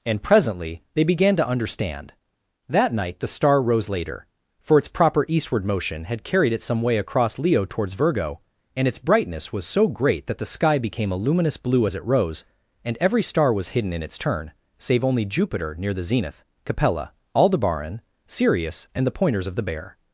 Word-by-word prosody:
And 110 -3 -2
presently 90 - +2
they 155 - +4
began 185 +4 +3
to 160 - +1
understand. 125 -3 -4 0.5
That - - +2
night 90 -5 -4
the - - -4
star 140 -2 +4
rose 115 -4 +1
later, 90 -4 -6 0.3
for 155 -1 +5
its - - -4
proper 155 -4 +2
eastward 155 - 0
motion 90 -5 -3
had 115 +3 -7
carried 185 -11 +2
it 115 - -1
some 115 -2 +1
way 120 -1 +1
across 115 +2 0
Leo 160 - +2
towards 95 0 -5
Virgo, 95 - -1 0.4
and 130 0 +1
its 125 - -1
brightness 215 +6 +1
was - - -2
so 215 +2 +4
great - - -1
that - - -4
the - - -6
sky 155 -3 +3
became 110 -3 -4
a 90 - -3
luminous 150 - +1
blue 125 -2 +1
as 100 - 0
it - - -9
rose, 115 - +1 0.4
and 120 -1 -4
every 210 +6 +3
star 155 -8 +3
was 95 -5 -1
hidden 110 -8 -2
in 85 -1 -5
its 75 - -4
turn, 80 +1 -4 0.3
save 125 0 +2
only 125 -5 +1
Jupiter 100 - -3
near 100 +3 -4
the 90 -1 -5
zenith, 120 +3 -2 0.2
Capella, - - -2 0.2
Aldebaran, 80 +7 +1 0.3
Sirius 80 -2 +1
and 130 - -1
the 130 - 0
pointers 105 - -1
of 95 - -9
the 115 - -1
Bear. 80 -6 -8
115 Hz, 195 wpm, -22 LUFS, 95-150 Hz, 0.5 s, for